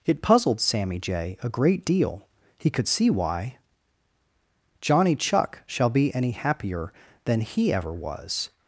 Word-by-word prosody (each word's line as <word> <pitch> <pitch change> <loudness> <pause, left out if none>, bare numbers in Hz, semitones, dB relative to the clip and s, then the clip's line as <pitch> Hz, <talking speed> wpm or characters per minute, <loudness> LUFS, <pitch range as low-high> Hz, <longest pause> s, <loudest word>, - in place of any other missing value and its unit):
It 165 - +1
puzzled 175 - +5
Sammy 100 -6 0
Jay 90 -1 -5
a 120 - -3
great 160 +11 +2
deal. 165 - 0 0.3
He 160 - +1
could - - -2
see 235 +2 +4
why 115 - -2 1.2
Johnny 170 +2 +4
Chuck - - 0
shall 120 - +1
be 135 +2 +2
any 125 -1 0
happier 100 - -4 0.3
than 115 -2 +1
he 215 - 0
ever 80 -3 -3
was. 85 - -5
120 Hz, 145 wpm, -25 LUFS, 95-160 Hz, 1.2 s, puzzled